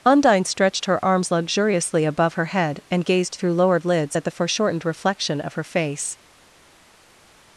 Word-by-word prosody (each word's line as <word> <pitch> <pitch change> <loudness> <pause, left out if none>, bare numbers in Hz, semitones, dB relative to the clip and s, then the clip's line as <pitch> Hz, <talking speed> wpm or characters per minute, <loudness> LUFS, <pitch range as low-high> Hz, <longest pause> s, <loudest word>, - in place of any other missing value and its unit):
Undine 250 -7 +6
stretched 190 +2 +1
her 180 -4 0
arms 185 -1 +2
luxuriously 170 -1 +1
above 165 +2 0
her 165 - -1
head 165 -5 -2
and 180 -1 0
gazed 180 0 0
through 180 -3 -1
lowered 180 -1 +3
lids 170 -4 -1
at 170 - -2
the 175 - -4
foreshortened 175 -1 -1
reflection 165 -2 -2
of - - -10
her 160 - -5
face. 150 -4 -3
175 Hz, 160 wpm, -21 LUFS, 165-185 Hz, -, Undine